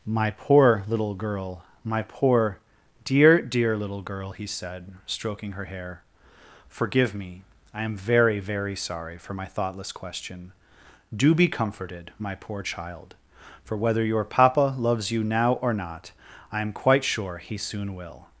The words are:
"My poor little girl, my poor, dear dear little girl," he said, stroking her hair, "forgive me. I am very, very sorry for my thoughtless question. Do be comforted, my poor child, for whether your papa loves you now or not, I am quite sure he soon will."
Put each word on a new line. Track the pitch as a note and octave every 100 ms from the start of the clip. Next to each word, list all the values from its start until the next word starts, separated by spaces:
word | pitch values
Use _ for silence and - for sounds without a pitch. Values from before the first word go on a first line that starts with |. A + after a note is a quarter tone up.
"My | - A2 G#2+
poor | - - C#3+ C3 G#2+ G2
little | A2 G#2+
girl, | F#2+ G#2+ G2+ F#2 F2+ - _
my | A2 A2+
poor, | G#2+ - C3+ B2 A2 G2+ _ _ _ _
dear | - C3+ D3+ E3+
dear | B2+ B2 A#2 G#2+
little | G#2 G2+
girl," | F#2+ G2 F#2+
he | G2+ G#2
said, | - F#2 F#2 F2+ F#2
stroking | - - A2+ G2+ G#2
her | F#2+
hair, | F2 F#2 F2+ F2 _ _ _ - - - -
"forgive | - A2 C3 B2
me. | G2+ F#2 F2+ - _ _
I | G#2+
am | A2 G#2
very, | F#2+ A#2+ A#2 G#2
very | F#2 G2+ G2+
sorry | G2 - E2+ E2 E2+
for | -
my | F#2+
thoughtless | F#2+ - F#2+ F#2+ F#2
question. | - F#2 - - F2+ F2+ - _ _ - - _
Do | G#2 C#3
be | D#3+ F3
comforted, | - G#2+ - F2+ F2 E2+ -
my | G#2
poor | F#2+ - G2+
child, | F#2+ - E2+ E2+ - - _ - - -
for | - G#2+
whether | A2+ A2+
your | A2 A2
papa | G#2 - B2+ D3 C#3
loves | C3 A#2 A#2 G2+
you | A2+
now | G#2+ A2 A#2+ B2+
or | B2+
not, | G#2+ F2 D#2+ - _ - - -
I | G#2+
am | G#2+
quite | G2+ C3 C3+
sure | C3+ - G2 F2
he | - G#2
soon | - G#2 G2+
will." | F#2 F2 C#2+ E2+ _